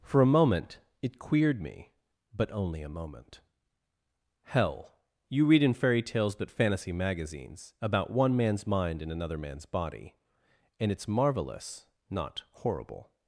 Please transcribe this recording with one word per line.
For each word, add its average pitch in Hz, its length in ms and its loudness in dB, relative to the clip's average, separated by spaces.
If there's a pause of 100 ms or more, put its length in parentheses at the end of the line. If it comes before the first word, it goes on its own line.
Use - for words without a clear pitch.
For - 200 4
a 127 40 8
moment, 131 540 4 (220)
it - 180 -6
queered 151 440 2
me, 53 320 -12 (400)
but 107 180 -2
only 87 300 -4
a 73 80 -8
moment. 76 520 -12 (1000)
Hell, - 520 -2 (340)
you 139 180 2
read 151 160 8
in 131 120 4
fairy 120 280 2
tales 107 340 -2
but - 140 -8
fantasy 101 420 0
magazines 80 920 -6
about 101 300 -2
one 127 240 2
man's 110 300 2
mind 87 360 0
in 80 80 -6
another 82 260 -4
man's 73 300 -10
body, 73 480 -6 (640)
and 107 140 0
it's - 160 -6
marvelous, 110 760 -2 (220)
not - 440 -6
horrible. 67 640 -8 (140)